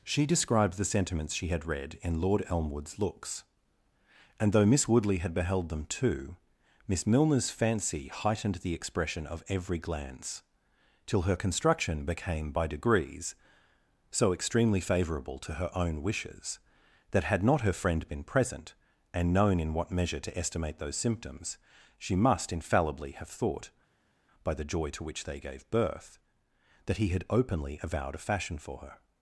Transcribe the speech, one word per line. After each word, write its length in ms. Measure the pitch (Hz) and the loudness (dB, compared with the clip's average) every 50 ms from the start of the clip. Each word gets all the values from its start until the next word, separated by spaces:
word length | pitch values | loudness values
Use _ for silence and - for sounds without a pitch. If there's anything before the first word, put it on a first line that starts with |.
| _ | _
She 220 | - - 143 147 | -2 0 0 4
described 520 | 143 170 165 - - 117 110 107 95 87 | 4 2 2 2 4 4 4 4 4 2
the 80 | 98 98 | 0 -2
sentiments 480 | - - 104 90 - 90 80 76 73 - | 2 2 2 2 2 0 -2 -2 -4 -4
she 140 | - - | -4 -2
had 200 | 82 85 82 71 | 0 -2 -2 0
read 300 | 82 76 69 69 78 - - | -2 -4 -4 -4 -8 -12 -6
in 200 | - 87 82 80 | -2 -2 0 2
Lord 220 | 87 95 101 104 - - | 2 2 2 2 0 0
Elmwood's 480 | 90 85 80 76 71 73 73 - - | 0 0 0 -2 -4 -6 -8 -10 -4
looks; 460 | - 104 90 - - - - - - - _ _ _ _ _ _ _ _ _ _ _ _ _ _ - - _ _ _ | -2 -2 -2 -2 -6 -12 -10 -10 -10 -12 _ _ _ _ _ _ _ _ _ _ _ _ _ _ -20 -20 _ _ _
and 120 | 110 104 | 0 4
though 140 | 92 110 104 | 6 8 8
Miss 220 | 104 131 147 - | 8 8 6 6
Woodley 320 | - 113 120 104 101 98 87 | 6 4 4 6 4 0 0
had 140 | 87 92 82 | 0 -2 0
beheld 360 | 90 87 90 98 95 87 78 | 0 0 0 0 0 -2 -2
them 160 | 82 78 76 | -4 -6 -6
too, 520 | - - - 135 120 78 67 67 - 90 _ _ _ _ _ _ _ _ _ _ | -6 -4 0 0 0 0 0 -6 -10 -12 _ _ _ _ _ _ _ _ _ _
Miss 180 | - 98 85 - | -2 -2 0 4
Milner's 460 | 104 110 135 156 156 147 123 - - | 4 6 6 6 6 4 2 2 -2
fancy 560 | - - 113 110 113 104 - - - 76 69 | -2 0 0 0 0 0 -2 -2 -4 -4 -8
heightened 480 | - - - - 107 110 - - 104 92 | -8 -10 -2 0 0 0 2 0 -2 -2
the 180 | 87 - 92 82 | -2 -2 -4 -4
expression 540 | - - - _ 92 80 78 - 87 78 | -4 -6 -4 _ -2 -2 -2 -4 -6 -6
of 160 | 69 82 82 - | -6 -8 -10 -4
every 300 | - 98 92 87 92 90 | -4 -4 -4 -2 -2 -4
glance, 640 | 82 80 85 82 73 69 67 65 62 - - - - _ _ _ _ _ _ _ _ _ _ _ _ _ | -4 -2 -4 -4 -4 -6 -8 -10 -12 -10 -10 -10 -12 _ _ _ _ _ _ _ _ _ _ _ _ _
till 180 | - - 98 82 | 0 0 2 2
her 120 | 98 92 | 2 0
construction 680 | - - 95 85 - - 160 160 - - - 82 76 71 | 2 0 0 0 2 2 2 2 2 0 -2 -2 -2 -2
became, 480 | 73 85 - - - 82 78 78 76 | -4 -4 -4 -4 -4 -4 -2 -4 -2
by 140 | 69 82 82 | -2 -2 -2
degrees, 680 | 76 76 73 - 120 113 92 71 67 73 78 82 - - _ _ _ _ _ _ _ _ _ _ _ _ _ _ _ | -2 -4 -2 2 4 4 4 2 -2 -8 -10 -10 -10 -12 _ _ _ _ _ _ _ _ _ _ _ _ _ _ _
so 240 | - - 123 98 90 | 0 2 2 2 2
extremely 480 | - - - - 117 117 113 104 92 | 0 -4 0 2 4 4 6 4 2
favourable 560 | 87 - 95 90 92 80 82 71 65 - 67 | 2 2 2 2 2 0 -2 -4 -6 -8 -10
to 160 | 67 - - 82 | -10 -8 -8 -4
her 160 | 78 92 - - | -4 -4 -2 0
own 260 | 90 87 85 78 76 | 0 0 0 0 -2
wishes, 560 | 71 98 110 - - - - - - - - - _ _ _ _ _ _ _ _ _ _ | -2 -4 -4 -4 -8 -10 -14 -12 -12 -12 -12 -12 _ _ _ _ _ _ _ _ _ _
that 140 | - 98 - | 0 0 2
had 180 | - 107 87 95 | 2 0 4 4
not 180 | 117 147 147 | 4 4 4
her 120 | 113 101 87 | 2 0 0
friend 340 | - - 92 82 80 76 | 2 0 0 0 0 -2
been 160 | - - 73 73 | -4 -8 -10 -8
present, 500 | - - 135 127 - - - - - - _ _ _ _ _ _ _ - | 0 2 2 2 2 -2 -10 -12 -16 -20 _ _ _ _ _ _ _ -2
and 200 | 87 87 87 90 | 0 2 4 6
known 260 | 95 107 101 95 87 | 6 6 6 4 2
in 140 | 80 78 78 | 2 0 -2
what 180 | 80 82 - | -2 -2 -2
measure 280 | 95 90 87 82 - 71 | 0 -2 0 0 -2 -6
to 180 | - 87 - | -8 -6 -6
estimate 420 | 90 82 - - 85 80 76 76 - | -4 -6 -4 -4 -4 -4 -4 -6 -6
those 160 | 78 73 71 | -8 -6 -6
symptoms, 640 | - - 120 113 104 - 67 69 71 - - - _ _ _ - - - _ _ _ | -2 0 0 -2 -2 -6 -14 -14 -10 -10 -10 -12 _ _ _ -20 -20 -20 _ _ _
she 160 | - - 98 | -4 0 2
must 360 | 90 107 131 110 85 - - | 4 6 4 4 2 0 -4
infallibly 600 | 90 82 - - 110 95 85 78 69 - 71 69 | -6 -6 -2 2 4 4 4 2 -2 -4 -10 -10
have 180 | 69 - - | -10 -12 -14
thought, 440 | - - - 127 101 71 - - - _ _ _ _ _ _ _ _ _ _ _ _ _ _ | -14 -6 -2 -2 -2 -2 -4 -10 -14 _ _ _ _ _ _ _ _ _ _ _ _ _ _
by 100 | _ 85 | _ -4
the 120 | 78 73 76 | -4 -4 -4
joy 260 | 73 - 85 78 73 | -4 -2 -2 -2 -2
to 140 | 71 - 82 | -6 -8 -10
which 180 | 78 71 - | -8 -8 -8
they 160 | - - 71 69 | -8 -8 -10 -10
gave 300 | - 71 67 - - _ | -10 -12 -14 -14 -8 _
birth, 480 | - 117 110 - - - - - - _ _ _ _ _ _ _ _ _ _ _ _ _ _ | 0 2 2 0 -2 -6 -14 -18 -20 _ _ _ _ _ _ _ _ _ _ _ _ _ _
that 100 | - 95 | -4 0
he 120 | 101 110 87 | 0 0 0
had 160 | 87 92 - - | 0 -2 0 2
openly 480 | 104 117 127 - 95 80 71 69 73 76 | 2 2 2 2 -2 -4 -4 -6 -6 -8
avowed 360 | - 78 82 76 67 69 73 | -6 -6 -4 -4 -6 -6 -8
a 80 | - - | -8 -4
fashion 340 | - 104 92 - - 90 - | -2 -2 -2 -2 -6 -8 -10
for 200 | - - 67 62 | -8 -12 -12 -12
her. 200 | 71 69 - - _ _ _ _ | -14 -18 -20 -20 _ _ _ _